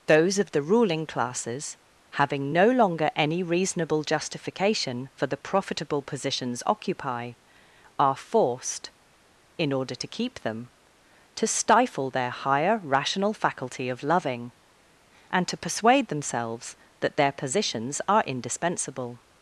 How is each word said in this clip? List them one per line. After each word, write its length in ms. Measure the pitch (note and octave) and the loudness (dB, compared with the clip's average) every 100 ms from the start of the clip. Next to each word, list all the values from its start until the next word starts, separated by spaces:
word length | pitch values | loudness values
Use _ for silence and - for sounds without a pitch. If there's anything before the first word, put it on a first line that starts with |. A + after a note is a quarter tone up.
| - | 6
Those 320 | D#3 F3 G3 | 6 6 2
of 120 | G3 | 0
the 120 | D3+ | -2
ruling 420 | C#3+ A3+ A3 D#3+ | 2 4 4 0
classes, 720 | D#3 C#3+ A#2+ C3 - B2 - - _ _ _ | -2 -2 -2 -4 -8 -8 -10 -14 _ _ _
having 440 | - C#3 C#3+ C#3 | 0 0 0 0
no 180 | D#3+ G#3+ | 4 6
longer 400 | B3+ G#3 D#3+ D3+ - | 6 4 4 0 2
any 260 | D3+ E3+ | 0 0
reasonable 600 | F3 F3 F#3+ F#3 D#3+ D#3 | 0 0 0 -2 0 0
justification 1040 | D3 D3+ - - - - G3 A3 - B2 C3+ | 0 -2 -2 -8 -10 -2 0 0 -2 -6 -8
for 140 | - C3+ | -6 -4
the 100 | C#3 | -4
profitable 640 | - G3 - G3 D#3+ D3 | -2 -2 -2 -8 -4 -4
positions 640 | - C#3 C#3 - B2+ A#2+ - | -4 -6 -4 -4 -4 -4 -2
occupy, 680 | G#3+ - E3+ C#3 A#2+ A#2+ A#2 _ - _ - - - | -2 -2 -4 -6 -6 -8 -14 _ -20 _ -20 -14 2
are 180 | C#3+ C3 | 2 2
forced, 760 | - A3+ D3+ B2 - - - _ _ _ _ _ _ - | 0 4 4 0 -6 -8 -12 _ _ _ _ _ _ -2
in 120 | D3+ | 0
order 240 | C3+ C3 | 0 -2
to 120 | C3 - | -6 -8
keep 320 | - B3 - | -4 -6 -4
them, 300 | A#2 A2 B2 _ _ _ _ _ _ | -6 -6 -12 _ _ _ _ _ _
to 120 | - A3+ | -2 -2
stifle 640 | - - A3+ B3 - C3 | 0 6 6 6 -2 -2
their 200 | C3 B2 | -2 -2
higher 500 | - C#3 C#3 F3 A3+ | -4 2 2 4 0
rational 500 | D#3+ C3+ C#3+ G3 G3+ | 2 0 2 -2 -2
faculty 560 | G#3+ D#3 - B2+ - B2+ | 0 -2 -2 -10 -6 -6
of 140 | B2 | -4
loving, 480 | C#3+ F3 D3 B2 A#2+ _ _ _ _ _ _ _ _ | 0 2 0 -6 -10 _ _ _ _ _ _ _ _
and 160 | F#3 F3 | -2 -2
to 120 | F3 | -6
persuade 500 | F3 - A3 C4+ A#3+ | -8 2 4 4 2
themselves 680 | D3 - B2 A#2 A#2+ - - _ _ | -4 -4 -4 -4 -8 -12 -18 _ _
that 160 | C3+ - | -2 2
their 160 | C#3 | 0
positions 680 | - C#3 D#3+ - A#2 A#2 D3 - | 0 -2 -2 -2 -4 -6 -6 2
are 160 | G#3+ | 2
indispensable. 1000 | - B2+ A#2+ - E3+ F3 - C#3 B2 A#2+ _ _ | 2 -6 -6 -4 -2 -2 -6 -8 -10 -12 _ _